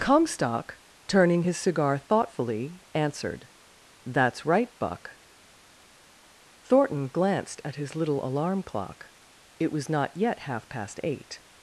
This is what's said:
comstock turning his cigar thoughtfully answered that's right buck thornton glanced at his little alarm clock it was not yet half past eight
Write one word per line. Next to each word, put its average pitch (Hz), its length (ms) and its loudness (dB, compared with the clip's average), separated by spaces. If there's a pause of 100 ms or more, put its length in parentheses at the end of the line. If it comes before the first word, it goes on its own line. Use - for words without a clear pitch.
comstock 233 760 2 (280)
turning 175 360 6
his 175 160 0
cigar 147 400 2
thoughtfully 143 960 -2
answered 147 540 -4 (560)
that's 127 400 0
right 190 340 2
buck - 380 -6 (1500)
thornton 147 460 2
glanced 175 560 -2
at 143 100 -8
his 147 220 -8
little 151 280 -2
alarm 165 380 -2
clock - 480 -10 (480)
it 160 140 -2
was 151 160 -4
not 147 260 -2
yet 208 320 -4
half 120 220 -8
past 107 340 -8
eight - 400 -8 (200)